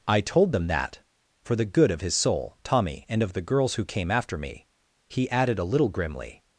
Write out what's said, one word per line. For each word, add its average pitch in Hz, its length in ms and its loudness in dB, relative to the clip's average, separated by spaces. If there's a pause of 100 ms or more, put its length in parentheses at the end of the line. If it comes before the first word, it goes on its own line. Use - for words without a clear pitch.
"I 107 140 4
told 175 300 4
them 87 160 0
that 73 320 -2 (440)
for 120 120 0
the 110 100 0
good 120 260 4
of 80 100 -4
his 87 160 -4
soul, 76 480 -2
Tommy, 90 460 0
and 113 120 0
of 95 120 -2
the 95 80 -4
girls 131 340 0
who 107 80 -2
came 90 260 -4
after 107 280 -2
me," 67 280 -10 (420)
he 127 220 -2
added 123 300 0
a 90 40 -2
little 123 260 2
grimly. 73 540 -8 (160)